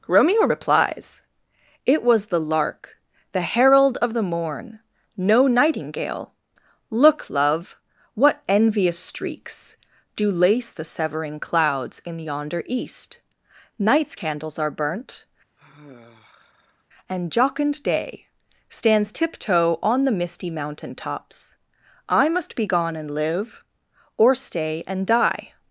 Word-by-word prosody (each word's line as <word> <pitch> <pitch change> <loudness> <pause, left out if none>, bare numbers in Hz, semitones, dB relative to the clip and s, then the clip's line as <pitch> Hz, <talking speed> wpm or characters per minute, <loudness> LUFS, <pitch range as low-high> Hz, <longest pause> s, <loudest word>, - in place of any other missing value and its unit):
Romeo 435 +6 +5
replies: - - +1 0.6
"It 270 0 +2
was 225 -4 +4
the 175 -4 0
lark, 155 -1 -3 0.3
the 185 - 0
herald 270 +6 +5
of 240 -1 -1
the 230 -2 -1
morn, 170 +5 -5 0.4
No 220 +8 +4
nightingale; 275 +6 -1 0.6
look, 295 +6 +4
love, 145 +4 -1 0.4
what 290 +5 +3
envious 200 -3 +2
streaks 180 - -2 0.4
Do 210 -1 +1
lace 200 +7 +2
the 160 -4 -7
severing 155 -1 -1
clouds 150 -6 0
in 165 -1 -9
yonder 150 +2 -5
East; 250 0 -1 0.6
Night's 255 +8 +3
candles 155 0 -4
are 155 -1 -1
burnt, 165 - -5 1.9
and 180 -2 -5
jocund 285 - 0
day, - - -3 0.4
Stands 215 -2 +3
tiptoe 170 - 0
on 255 +6 +2
the 265 - +2
misty 175 -1 -1
mountain 150 -2 -8
tops; - - -7 0.5
I 290 +3 +4
must 355 -1 -1
be 225 - -1
gone 170 -4 -1
and 155 -1 -8
live, 160 +9 -4 0.5
or 250 +4 +5
stay 160 -5 0
and 190 +1 -4
die!" 230 +1 +1
190 Hz, 115 wpm, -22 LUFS, 160-245 Hz, 1.9 s, Romeo